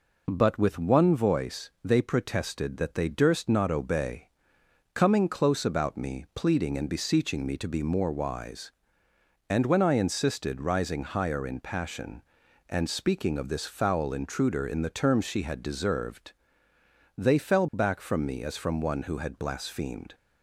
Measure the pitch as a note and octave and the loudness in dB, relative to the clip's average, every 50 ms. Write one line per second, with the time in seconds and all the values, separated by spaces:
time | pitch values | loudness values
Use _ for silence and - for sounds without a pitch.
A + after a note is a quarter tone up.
0 | _ _ _ _ _ - G2 F#2 A2 A2 - - G#2 F#2+ - - E2+ F2 B2 D3+ | _ _ _ _ _ -6 2 4 4 4 4 4 2 2 2 0 2 4 6 6
1 | E3+ F3+ E3 A#2+ A2+ G#2 F2 C#2 C2 B1+ - - - - _ _ - F#2 A#2 B2 | 8 6 4 4 4 4 4 2 0 -4 -8 -12 -14 -16 _ _ 0 4 4 4
2 | A#2+ - - B2+ - - - F#2 D#2+ - - - D2 C#2+ C#2 - D#2+ D#2 _ - | 4 2 -2 -2 -2 0 -2 -2 -2 -2 -4 -4 -4 -4 -2 -2 -4 -2 _ -2
3 | E2+ E2 D2 - C#3 D#3 E3 - - - A2+ G#2+ G2 F2+ E2 D2 C2+ C2 E2+ D#2 | -2 -2 2 2 4 4 4 2 0 0 2 2 2 2 0 -2 0 0 -2 -2
4 | C2+ B1 A#1+ - - _ _ _ _ _ _ _ _ _ _ _ _ _ _ - | -2 -4 -6 -10 -16 _ _ _ _ _ _ _ _ _ _ _ _ _ _ 2
5 | F3+ F#3+ G#3+ G#3+ G3 E3+ - - D3 C#3+ C#3+ - - G#2 D#2 D#2+ D2+ C#2+ - - | 4 4 6 4 4 2 0 2 2 2 2 2 -2 -2 0 0 -2 -2 -4 -6
6 | C2 C2+ C2 C2 D#2 _ _ - - E3+ E3 C3+ F2+ C#2+ C#2+ C#2 D2+ D2 - - | -6 -6 -6 -8 -10 _ _ -2 0 2 2 2 0 0 -2 -2 -2 -2 -4 -4
7 | - - D#3 D#3+ D3+ - - D2+ C2+ C2+ C#2 - - E2+ D2+ D#2 D2+ D#2 F2 F#2+ | -2 0 0 0 2 0 -4 -4 -2 -4 -4 -4 -4 -4 -2 -2 0 0 0 0
8 | F#2+ E2+ D2 C#2+ D2 C#2 B1+ A#1+ A#1 A#1 A1+ - - - _ _ _ _ _ _ | 0 0 -2 -2 -4 -4 -4 -6 -10 -12 -12 -14 -16 -18 _ _ _ _ _ _
9 | _ _ _ _ _ _ _ _ _ _ G2 A#2 B2 A#2+ E3 F#3+ G3 E3+ C#3+ A#2 | _ _ _ _ _ _ _ _ _ _ 2 2 4 4 4 4 6 4 4 4
10 | G2 F2 - - - C#3 - - - C#2+ C2+ C2 C#2 E2+ F2+ F#2+ F2+ D#2 E2 C#2+ | 4 2 0 0 0 0 0 0 -4 -4 -4 -2 -2 0 2 0 0 0 -2 -4
11 | C2+ - - G2+ F#2+ E2 D2 C#2 C2+ C2 C2 B1+ - - - F2+ E2+ - - - | -4 -4 -2 -2 0 0 -2 -2 -4 -4 -6 -8 -8 -6 -6 -6 -6 -6 -8 -10
12 | A#1+ - G#1+ - _ _ _ _ _ _ _ _ _ _ - F2 E2+ D#2+ - - | -10 -10 -12 -16 _ _ _ _ _ _ _ _ _ _ -2 0 0 0 -2 -2
13 | - F#3 F#3+ - - F#2 D2+ C#2+ C2+ C2+ C#2+ D2 - - - - G#2+ G2+ F#2+ E2 | 0 0 0 0 0 -2 -2 -2 -4 -4 -4 -6 -6 -10 -4 -2 0 0 2 0
14 | D2+ C#2 C2 C#2 C#2 - - - C3+ B2+ F2 C#2+ C#2 B1 D2+ E2 D#2+ E2 _ - | -2 -2 -2 -4 -6 -6 -2 0 0 0 0 -2 -2 -2 -2 -2 -2 -2 _ 0
15 | - C3+ C3 A2+ G2 - - A2 D#2+ D2+ D2+ B1 A#1+ D2 C#2+ C2+ E2+ G2+ F2 B1+ | 2 2 4 2 0 0 -4 -4 -4 -4 -6 -6 -6 -6 -6 -2 -2 -2 -2 -2
16 | A#1 A#1 A1+ - _ - _ _ _ _ _ _ _ _ _ _ _ _ _ _ | -4 -6 -10 -14 _ -20 _ _ _ _ _ _ _ _ _ _ _ _ _ _
17 | _ _ _ - F#2+ B2+ D3 D3+ - - F#3+ F#3+ F#3 D#3 - F#2+ G#2+ G2+ F#2 - | _ _ _ 0 4 4 4 4 4 2 2 2 2 0 0 0 0 0 0 -2
18 | - - G#2 E2 D2 C#2 C2 A#1+ A#1 D2+ - - - - D#2+ D#2+ D#2 D#2 D2 C#2 | -2 -2 0 0 0 -2 -4 -4 -6 -8 -8 -4 -4 -2 -2 0 0 -2 -2 -2
19 | C2+ - E2 C#2 C#2+ C#2 C2 _ D2+ D2 C2+ C2+ - - - - D#2 C2 A#1 G1+ | -2 -4 -4 -4 -4 -6 -6 _ -4 -4 -4 -6 -8 -10 -6 -6 -6 -6 -6 -10
20 | G1+ G1+ - _ _ _ _ _ | -12 -14 -18 _ _ _ _ _